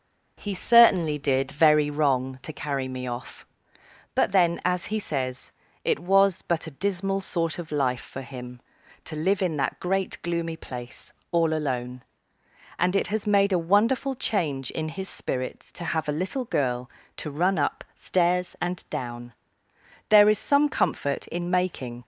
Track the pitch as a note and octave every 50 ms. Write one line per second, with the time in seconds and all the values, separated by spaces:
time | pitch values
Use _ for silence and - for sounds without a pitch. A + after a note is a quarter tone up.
0 | _ _ _ _ _ _ _ - - G#3 F#3+ - - - A#3+ A#3 A#3+ - - F#3
1 | E3 D#3 D3+ C#3+ - C#3 C3 C3 C3+ C3 C#3+ - E3 D#3 D3+ D3+ D3 D3 D3 D3
2 | D3+ C#3+ C3 B2+ B2+ C3 C3 B2+ - - D3 - - D3+ C#3+ C3+ C3 C3 B2+ B2+
3 | B2+ B2+ A#2+ B2 - - - - - _ _ _ _ _ _ _ _ - - -
4 | _ _ _ B3+ - F#3+ F#3 F#3+ F3 E3+ E3+ - - F3+ F3+ F3+ - - G#3+ G#3+
5 | - - D#3 C3+ B2+ B2+ B2+ - - - _ _ _ _ _ _ _ E3 D#3 -
6 | F3 F3 G3 G3 G3 G3 F#3 - - - F3 - - D#3+ C#3 _ - G3+ F#3 F3
7 | - G3 G3 G3 F#3+ - - F3 E3 D#3+ - - E3 - D3+ D3 C#3 B2+ B2+ A#2+
8 | - - - C3+ C3 - C3+ B2+ B2 B2 B2 A#2+ _ _ _ _ _ - - _
9 | _ - D#3 D3+ D#3+ F#3 G3+ G3 G3 F3 D#3+ D3 C#3 - - _ - F3+ F#3+ G3
10 | F#3+ - - - - F3 E3+ E3+ E3 E3 D#3+ - - - C3 B2 A#2+ A#2+ - -
11 | - - _ _ _ _ - E3+ E3 D#3 D#3+ D#3 D3+ C#3+ B2+ B2 B2 B2 B2+ B2+
12 | - _ _ _ _ _ _ _ _ _ _ _ - - - - F3 F#3 E3+ -
13 | - - - G#3+ - G#3 G#3 G3 G3 F#3+ F#3+ F3 E3 E3 F#3+ G#3 A3 A3+ C4 -
14 | - C#4 C4 - - - - G3+ E3+ D3+ C#3 C3+ C3+ - - - D#3 D#3 D3+ F#3+
15 | F#3+ - - - - - C#3 B2+ B2+ - - _ - - - - E3+ D#3 - D#3+
16 | - - D3 D#3 G3 - - C#4 B3 _ - D3+ C#3 B2 B2 B2 B2+ - - -
17 | - _ _ - - D3+ C#3 D3 E3+ F#3+ G3 E3+ C#3+ - - _ - _ _ -
18 | - - - F#3 E3+ F3 F3+ F3+ F3+ - - _ F3 F3 F3+ - - _ - C#3+
19 | B2+ A#2+ A#2+ A#2+ A#2+ A#2+ _ _ _ _ _ _ _ _ _ _ _ - - -
20 | _ _ G#3+ G#3 G#3 G#3+ G#3+ - - - C#4 C#4+ D4+ C#4+ - - G3 D#3+ - -
21 | - C#3+ C#3 - - - - F3 F3 F3 F#3 F3+ F#3 F3+ - - C3+ A#2+ A#2+ A#2+
22 | A#2+